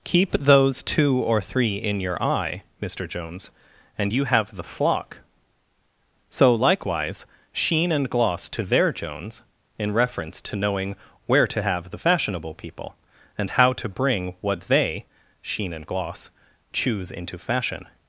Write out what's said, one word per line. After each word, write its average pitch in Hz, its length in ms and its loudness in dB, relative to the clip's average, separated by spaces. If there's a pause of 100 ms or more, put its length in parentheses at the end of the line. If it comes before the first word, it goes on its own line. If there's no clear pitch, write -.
Keep 175 400 2
those 139 380 6
two 143 380 2
or 110 220 2
three 113 340 0
in 101 260 -2
your 92 200 -2
eye, 104 420 -2 (160)
Mister 95 260 -4
Jones, 85 460 -8 (460)
and 104 160 0
you 135 120 0
have 110 320 2
the 92 80 -6
flock." - 560 -2 (1080)
So, 127 240 6
likewise, 101 720 0 (260)
Sheen 170 400 0
and 143 160 0
Gloss 107 420 0
to 110 140 -4
THEIR 139 300 2
Jones, 78 480 -8 (360)
in 104 140 -2
reference 104 500 0
to - 140 -8
knowing 98 400 -2 (300)
where 127 220 4
to 107 140 -2
have 90 280 -2
the 107 80 -10
fashionable 92 560 0
people - 420 -12 (420)
and 98 140 -2
how 127 220 4
to 113 160 -6
bring 98 500 -2
what 98 220 -2
they 101 420 0 (380)
(Sheen 90 320 -4
and 78 120 -10
Gloss) 87 440 -6 (420)
choose 101 400 -2
into 90 260 -8
fashion. - 520 -4 (180)